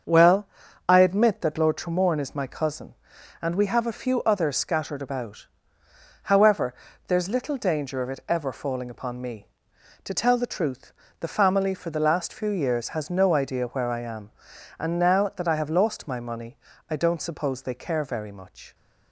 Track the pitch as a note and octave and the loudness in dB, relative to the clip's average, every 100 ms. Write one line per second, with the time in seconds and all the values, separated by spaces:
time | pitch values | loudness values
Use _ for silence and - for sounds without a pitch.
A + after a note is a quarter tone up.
0 | - E3 E3+ G3 - - - - - F#3 | 4 6 8 6 -2 -20 -20 -6 4 6
1 | F#3 G3 A#3 - D#3 D#3 D#3+ D#3 - E3+ | 6 4 2 2 -2 2 0 0 -4 0
2 | F#3 D#3 C#3 D3 C3+ - D#3 - - _ | 0 0 -4 -6 -8 -2 -4 -4 -16 _
3 | _ - - - E3 F3 G3 A#3 A3+ G#3+ | _ -20 -20 -8 -4 0 2 2 0 -4
4 | B3+ B3+ - G3+ D#3 - - D#3+ D3 C#3 | -2 0 2 2 0 -2 -2 -2 -2 -8
5 | C#3 C3+ A2+ G2+ - _ _ _ _ _ | -6 -6 -6 -12 -20 _ _ _ _ _
6 | - _ - G3 G#3+ G3+ B2+ - - - | -20 _ 0 4 6 4 -4 -6 -20 -20
7 | - F3+ F3 A#3+ - C#4 G3 D#3 C#3 C3+ | 0 0 0 -4 -4 -2 0 -2 -2 -4
8 | B2 C3+ - E3+ D3 - C#3+ B2+ B2 A#2 | -4 -6 -2 -2 -2 -4 -4 -4 -6 -8
9 | B2+ B2 B2+ A2 - _ _ _ - _ | -8 -6 -8 -10 -14 _ _ _ -20 _
10 | - F#3 A#3+ B3 A#3+ - D#3 B2+ - _ | -8 -2 2 2 -2 -2 -2 -2 -16 _
11 | _ _ D#3+ - G3 G3 F#3+ F#3 E3+ D3+ | _ _ -6 2 2 4 0 -4 -4 0
12 | D3+ F3 - - G#3+ G3 C3+ A#2+ - D#3+ | 2 2 -2 -6 -4 0 0 0 -2 -6
13 | D3 F3+ F#3+ D3+ C3+ B2+ B2 C3+ B2 A#2+ | -4 0 2 2 0 -2 -2 -2 -2 -2
14 | A#2+ A2 G#2 _ - - - - E3 E3+ | -4 -8 -12 _ -20 -20 -20 -6 -4 2
15 | F3 F#3+ G3+ - E3+ D#3 D3 D#3+ G#3+ - | 2 2 0 -2 -2 -2 0 2 2 -2
16 | - B2 A#2+ A#2 A#2 - _ - _ D3+ | -6 -6 -4 -8 -8 -14 _ -20 _ 0
17 | E3+ E3+ - D#3+ C#3+ C3 - B2 - D#3+ | 0 0 -6 -4 -4 -2 -6 -8 -4 -4
18 | C#3 A#2 G#2+ G2+ F#2 - - _ _ _ | -2 -6 -8 -12 -16 -20 -20 _ _ _
19 | _ | _